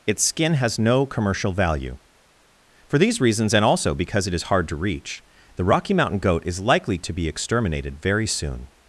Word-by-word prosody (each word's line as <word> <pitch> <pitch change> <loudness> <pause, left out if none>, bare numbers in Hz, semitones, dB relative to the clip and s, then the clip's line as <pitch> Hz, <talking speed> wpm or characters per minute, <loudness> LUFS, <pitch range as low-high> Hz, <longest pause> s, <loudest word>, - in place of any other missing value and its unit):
Its 105 -2 +1
skin 160 0 +3
has 115 -6 0
no 125 +5 +3
commercial 100 -5 -2
value. 75 -9 -2 0.9
For 145 - +2
these 225 +7 +3
reasons 110 -2 +2
and 105 -1 +5
also 180 +11 +3
because 95 +2 -2
it 95 - -4
is 85 0 -3
hard 90 -5 0
to 85 - -6
reach, 95 +5 -6 0.3
the 90 - -3
Rocky 180 - +2
Mountain 155 - +1
goat 90 -4 +1
is 90 0 -4
likely 115 - +2
to 85 - -8
be 85 -3 -4
exterminated 75 - -3
very 105 +5 0
soon. 65 - -4
100 Hz, 190 wpm, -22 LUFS, 85-120 Hz, 0.9 s, and